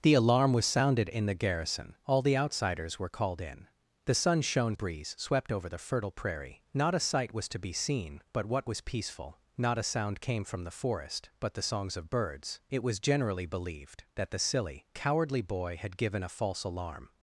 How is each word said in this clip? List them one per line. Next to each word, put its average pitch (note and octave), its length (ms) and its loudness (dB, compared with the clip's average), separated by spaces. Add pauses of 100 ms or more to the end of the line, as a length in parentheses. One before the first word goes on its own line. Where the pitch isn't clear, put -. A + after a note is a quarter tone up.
The D3+ 120 10
alarm B2 360 8
was A#2 140 4
sounded C3 440 4
in G#2+ 180 0
the G2 80 2
garrison. F2 600 -2 (120)
All C3+ 160 4
the C3+ 140 4
outsiders F#2+ 600 -2
were F2+ 120 -6
called F#2 300 -2
in. - 280 -10 (380)
The B2+ 100 4
sun E3+ 260 4
shone A#2 340 2
breeze E2+ 480 -6
swept - 320 -2
over F2+ 180 -2
the E2+ 80 -8
fertile G#2+ 320 -2
prairie; D2+ 540 -6 (100)
not D#3+ 220 2
a D#3 40 0
sight B2+ 320 0
was A2 180 -4
to F#2+ 100 -6
be F2+ 120 -6
seen F2 520 -2 (100)
but G#2+ 140 0
what C3 180 -2
was A2+ 160 -4
peaceful, - 560 -6 (180)
not A#2+ 220 2
a A#2 60 -2
sound G#2 360 -2
came A2+ 240 -2
from F2+ 200 -6
the F2 80 -8
forest - 580 -4 (100)
but A2 140 -4
the - 80 -6
songs G2 340 -2
of E2+ 140 -8
birds. F2 500 -4 (120)
It C3 100 0
was A#2 160 -2
generally A2 480 2
believed E2+ 600 -6 (100)
that G2+ 160 -2
the F#2+ 80 -4
silly, F#2 560 -2
cowardly C#3+ 460 2
boy F2+ 340 -2
had F#2 200 -8
given G#2 280 0
a - 140 -8
false G2+ 260 -2
alarm. F2 480 -6 (180)